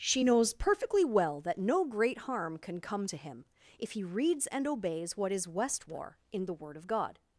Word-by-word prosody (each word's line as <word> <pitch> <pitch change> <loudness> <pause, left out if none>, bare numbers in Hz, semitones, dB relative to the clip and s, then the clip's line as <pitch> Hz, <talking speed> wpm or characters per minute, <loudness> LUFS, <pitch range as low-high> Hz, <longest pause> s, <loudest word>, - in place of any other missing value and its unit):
She 260 - +4
knows 235 -3 +6
perfectly 410 - +3
well 175 - +3
that 175 +5 -3
no 255 - +3
great 235 -4 +1
harm 165 -11 -3
can 175 +1 -9
come 200 +1 -4
to 190 -4 -4
him, 140 -5 -14 0.3
if 225 -1 -7
he 215 -3 -5
reads 275 - +1
and 270 +2 -2
obeys 175 - -3
what 195 -2 -1
is 195 -2 -1
westwar 210 +10 -4 0.2
in 190 -3 -3
the 185 - -5
Word 150 -1 -14
of 155 +3 -16
God. 225 -1 -2
205 Hz, 205 wpm, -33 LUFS, 175-250 Hz, 0.3 s, knows